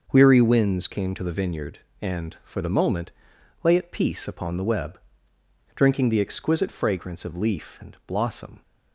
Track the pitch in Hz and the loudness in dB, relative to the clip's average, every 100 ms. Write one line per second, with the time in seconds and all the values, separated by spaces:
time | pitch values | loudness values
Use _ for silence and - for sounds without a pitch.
0 | - 135 135 131 117 117 104 92 - - | 2 6 8 8 6 4 2 0 -4 -4
1 | 95 90 90 85 92 80 73 - _ _ | -4 -4 -4 -2 -4 -4 -8 -12 _ _
2 | 98 90 82 - _ 101 85 107 180 87 | -6 -4 -6 -12 _ -6 -2 0 0 -2
3 | 85 _ _ _ _ _ 165 175 - - | -8 _ _ _ _ _ 0 0 -2 -4
4 | 143 80 - - 87 87 98 104 76 - | -2 -2 -10 -8 -6 -4 -2 -4 -4 -12
5 | _ _ _ _ _ _ _ - 135 135 | _ _ _ _ _ _ _ 2 2 4
6 | 127 110 101 - - 160 190 - 117 95 | 0 0 -2 -4 -2 -2 -2 -2 -2 -2
7 | 92 85 87 85 110 98 - - 85 - | -6 -10 -10 -4 -2 -2 -8 -18 -18 -20
8 | _ 92 117 - - 104 _ _ _ | _ -4 -4 -6 -16 -20 _ _ _